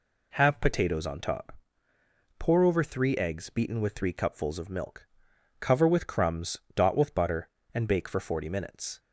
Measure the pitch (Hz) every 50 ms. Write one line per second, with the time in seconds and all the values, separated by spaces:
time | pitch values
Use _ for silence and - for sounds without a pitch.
0 | _ _ _ _ _ _ - - 139 147 147 - - 143 - - 95 85 82 78
1 | 78 78 71 78 - - 71 - - - - - _ _ _ _ _ _ _ _
2 | _ _ _ _ _ _ _ _ - - 165 175 180 180 165 170 151 - - 131
3 | 131 135 131 - 95 85 80 80 - - _ 113 117 - 110 117 107 104 - -
4 | 101 90 85 - - 85 - - 80 76 78 87 80 - 92 90 76 - _ -
5 | - _ _ _ _ _ _ _ _ _ _ _ - - 135 135 165 160 175 175
6 | - - - - 92 82 85 82 85 - - - _ _ _ - 92 95 - 139
7 | 151 - _ 90 85 82 82 82 - _ _ _ _ _ _ 120 113 107 101 90
8 | - - - 95 - - 85 80 76 78 90 98 85 - - - - - - -
9 | _ _